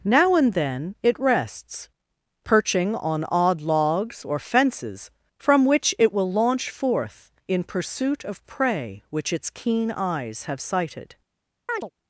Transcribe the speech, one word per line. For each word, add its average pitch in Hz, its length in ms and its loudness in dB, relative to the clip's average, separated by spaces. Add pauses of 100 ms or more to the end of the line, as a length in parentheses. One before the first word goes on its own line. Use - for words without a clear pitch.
Now 302 300 4
and 269 200 4
then 147 500 -2
it 240 160 2
rests, 233 680 -2 (560)
perching 208 520 2
on 156 300 -2
odd 175 360 2
logs 156 640 0
or 143 140 -2
fences, 233 720 -2 (260)
from 285 260 6
which 277 360 2
it 220 120 6
will 190 200 0
launch 233 400 0
forth 180 600 -4 (160)
in 185 160 0
pursuit 262 600 -4
of - 240 -10
prey 139 640 -6
which 156 200 -4
its - 200 -6
keen 226 400 -4
eyes 147 540 -6
have 139 160 -6
sighted. - 540 -6 (960)